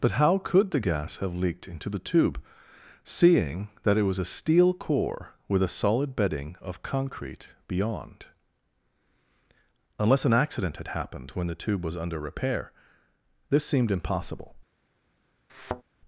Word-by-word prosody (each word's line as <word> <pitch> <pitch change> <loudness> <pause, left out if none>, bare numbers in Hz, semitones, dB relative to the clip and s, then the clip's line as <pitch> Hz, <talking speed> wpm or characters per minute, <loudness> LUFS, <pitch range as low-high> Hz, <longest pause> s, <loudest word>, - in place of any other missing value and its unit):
But 120 - +2
how 160 +6 +4
could 190 +1 +3
the 145 - +1
gas 85 - -2
have 95 -3 -4
leaked 90 0 -3
into 85 +1 -8
the 100 -1 -4
tube, 90 - +1 0.6
seeing 105 - +5
that 105 -1 +3
it 105 - +3
was 95 -2 0
a 95 - -2
steel 175 - +5
core 180 -7 -3
with 95 -1 +2
a 95 -2 +1
solid 130 +6 +1
bedding 80 - -2
of 90 -1 -10
concrete 135 - -6
beyond? 105 +4 -5 1.7
Unless 120 +6 +4
an 115 - +4
accident 115 - +1
had - - -10
happened 65 +2 -7
when 90 -1 -4
the 85 - -6
tube 100 -5 -2
was 80 +1 -5
under 85 -1 -5
repair, 75 -1 -4 0.8
this 145 +1 +3
seemed 125 -8 +2
impossible. 90 -4 -4
100 Hz, 140 wpm, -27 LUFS, 85-135 Hz, 1.7 s, seeing